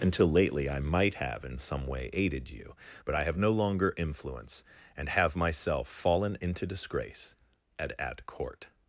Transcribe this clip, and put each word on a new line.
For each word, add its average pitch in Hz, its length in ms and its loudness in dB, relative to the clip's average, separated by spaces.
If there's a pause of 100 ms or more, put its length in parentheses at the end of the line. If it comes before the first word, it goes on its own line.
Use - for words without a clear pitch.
Until 92 260 6
lately 76 400 4
I 69 120 -2
might 87 360 2
have 62 300 -6
in 64 140 -8
some 67 260 -2
way 65 260 -4
aided 71 380 0
you, - 260 -14 (280)
but 71 100 -2
I 76 120 2
have 80 100 0
no 104 160 4
longer 98 460 2
influence 69 680 -6 (320)
and 71 140 -6
have 85 260 4
myself 85 540 0
fallen 95 500 2
into 87 260 -2
disgrace - 720 -4 (420)
at 76 220 -4
at 67 260 -8
court." - 440 -10 (180)